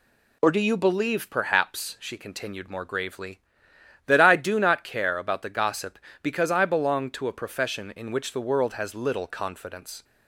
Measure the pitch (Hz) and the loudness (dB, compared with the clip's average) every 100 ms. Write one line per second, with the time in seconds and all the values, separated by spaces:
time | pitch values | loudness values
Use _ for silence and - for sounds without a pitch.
0 | _ _ _ _ 160 185 208 226 190 185 | _ _ _ _ 4 4 2 4 2 2
1 | 226 214 - 127 101 95 - - - - | 0 -2 -2 -4 2 2 2 -6 -10 -10
2 | - 117 101 92 107 95 92 95 90 95 | -12 -10 -10 -10 -8 -8 -8 -8 -4 -4
3 | 92 - 95 95 _ _ _ _ - - | -6 -8 -12 -12 _ _ _ _ -20 -18
4 | - 143 175 175 139 214 190 165 - 117 | 4 8 8 6 2 2 2 2 -2 -2
5 | 95 87 87 95 101 107 107 - 95 - | 0 -2 -2 -4 -4 0 0 -2 -10 -14
6 | - - 147 143 165 175 190 165 143 139 | -20 -8 -6 0 2 2 2 2 2 0
7 | 135 - 127 - 117 - 131 - 101 - | -2 -4 -6 -4 -8 -2 -2 -4 -10 -12
8 | 113 120 - 131 117 139 120 - 104 104 | -4 -4 -4 -6 0 0 0 -2 -6 -4
9 | 131 107 90 - 95 90 90 90 - - | -2 -2 -6 -6 -6 -6 -12 -14 -14 -18
10 | _ _ | _ _